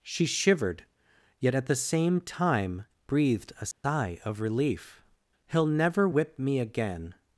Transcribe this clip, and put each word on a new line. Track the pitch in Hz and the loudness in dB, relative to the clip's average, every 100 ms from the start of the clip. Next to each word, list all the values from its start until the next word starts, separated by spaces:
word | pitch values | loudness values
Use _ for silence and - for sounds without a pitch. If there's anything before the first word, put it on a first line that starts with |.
She | - - | -10 0
shivered, | 165 - - 185 98 87 - _ _ _ _ _ | 0 2 2 4 0 -4 -14 _ _ _ _ _
yet | 127 | 0
at | 131 131 | 0 0
the | |
same | 131 - 160 170 180 | -2 0 0 2 0
time | - - 180 120 95 90 - _ | -2 -2 2 2 0 -6 -12 _
breathed | - 143 143 110 - - | -2 2 2 2 -2 -12
a | 104 | -12
sigh | - 139 151 101 85 | -6 -4 -2 -2 -4
of | 107 104 | -8 -4
relief. | 110 113 147 90 - - _ _ _ _ | -2 0 0 -2 -8 -20 _ _ _ _
'He'll | _ 165 156 | _ 0 2
never | 151 170 185 196 | 2 2 2 2
whip | 151 156 - | 2 0 -4
me | 135 135 | -2 0
again.' | 113 117 107 85 85 - _ | -2 -2 -4 -4 -10 -14 _